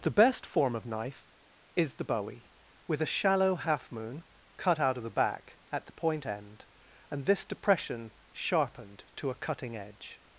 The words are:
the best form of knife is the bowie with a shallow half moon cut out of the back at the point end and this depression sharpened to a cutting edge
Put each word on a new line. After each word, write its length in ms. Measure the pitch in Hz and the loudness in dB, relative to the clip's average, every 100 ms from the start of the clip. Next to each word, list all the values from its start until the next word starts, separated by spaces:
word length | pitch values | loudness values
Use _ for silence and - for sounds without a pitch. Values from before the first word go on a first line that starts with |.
the 80 | 160 | 2
best 360 | 165 247 - - | 6 6 4 -2
form 280 | 170 135 | 2 2
of 120 | 117 117 | 0 -4
knife 400 | 110 117 - - - - - - | -4 -4 -8 -20 -20 -20 -20 -4
is 180 | - 156 | -2 -2
the 100 | - | -2
bowie 440 | 131 117 101 117 - - - - - | -2 -2 -2 -10 -20 -20 -20 -20 -6
with 160 | 151 | -2
a 100 | 156 | -2
shallow 400 | - 196 190 190 | 2 2 4 4
half 380 | 170 143 151 - | 2 0 0 -2
moon 320 | 113 110 143 - - - - | -8 -6 -8 -14 -20 -20 -2
cut 220 | 190 151 | 2 4
out 180 | 135 127 | 2 2
of 60 | |
the 80 | 113 | -2
back 480 | 139 113 - - - - | 2 2 0 -14 -20 -6
at 140 | 143 | -6
the 60 | - | -6
point 360 | - 165 156 135 | -2 -2 0 -4
end 380 | 104 104 107 - - - - - | -6 -8 -18 -20 -20 -20 -20 -8
and 140 | 143 135 | -2 2
this 180 | 196 | 2
depression 680 | - - - 185 - 120 113 - - | 0 -2 2 2 2 -8 -8 -16 -20
sharpened 720 | - - 170 135 - 101 101 - - | -10 0 0 0 -4 -16 -18 -18 -6
to 120 | 135 | -4
a 60 | 123 | -4
cutting 400 | - 117 123 113 | -6 -4 -6 -8
edge 460 | 101 - - - - | -10 -14 -16 -18 -20